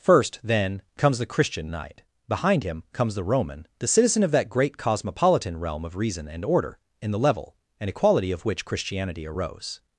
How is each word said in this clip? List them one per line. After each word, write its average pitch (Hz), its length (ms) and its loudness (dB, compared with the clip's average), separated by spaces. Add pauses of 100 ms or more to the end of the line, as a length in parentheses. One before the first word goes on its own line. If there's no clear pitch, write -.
First, 156 400 6
then, 101 400 0 (140)
comes 139 220 4
the 123 80 -4
Christian; 80 440 -2
knight 78 340 -10 (260)
behind 131 340 2
him 82 200 -6 (100)
comes 113 220 -2
the 95 80 -4
Roman, 85 440 -2 (120)
the 120 80 -4
citizen 226 360 4
of 160 80 2
that 131 160 2
great 131 300 0
cosmopolitan 107 800 0
realm 80 260 -4
of 82 140 -8
reason 90 300 -4
and 85 180 -8
order, 127 340 -2 (220)
in 107 100 -4
the 104 80 -2
level 131 380 -2 (240)
and 101 80 -4
equality 117 420 2
of 87 140 -6
which 101 180 -2
Christianity 92 640 -6
arose. - 540 -8 (160)